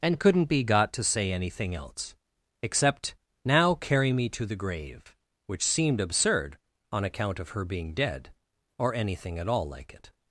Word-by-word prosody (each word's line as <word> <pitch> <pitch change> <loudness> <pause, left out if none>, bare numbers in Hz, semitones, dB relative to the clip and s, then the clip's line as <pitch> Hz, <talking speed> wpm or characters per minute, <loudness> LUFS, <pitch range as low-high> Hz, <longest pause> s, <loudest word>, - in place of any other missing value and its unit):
and 165 +1 +1
couldn't 185 -4 +6
be 145 -3 +2
got 105 -2 +4
to 120 - -4
say 105 -4 +2
anything 90 +1 -4
else, 75 -5 -9 0.5
except - - +1 0.3
"Now 165 +6 +6
carry 135 -4 +2
me 125 -2 0
to 120 - -5
the 110 +1 -6
grave;" 85 -10 -9 0.3
which - - -5
seemed 150 -8 +3
absurd, 90 -2 +2 0.3
on 105 -1 -2
account 100 0 -4
of 90 -3 -9
her 95 -2 -5
being 85 -4 -7
dead, 65 -5 -2 0.5
or 120 0 0
anything 95 -6 -5
at 85 - -7
all 115 -8 0
like 70 - -15
it. - - -23
105 Hz, 175 wpm, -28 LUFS, 90-130 Hz, 0.5 s, couldn't